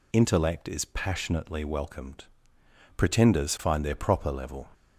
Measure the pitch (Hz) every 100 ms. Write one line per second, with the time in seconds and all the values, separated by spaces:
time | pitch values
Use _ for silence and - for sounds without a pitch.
0 | _ 113 117 90 80 87 - - - -
1 | 98 87 - 82 - 80 76 76 71 -
2 | 65 67 - _ _ _ _ _ - -
3 | 90 - 117 82 71 - 87 76 73 71
4 | - 95 - 67 65 67 67 _ _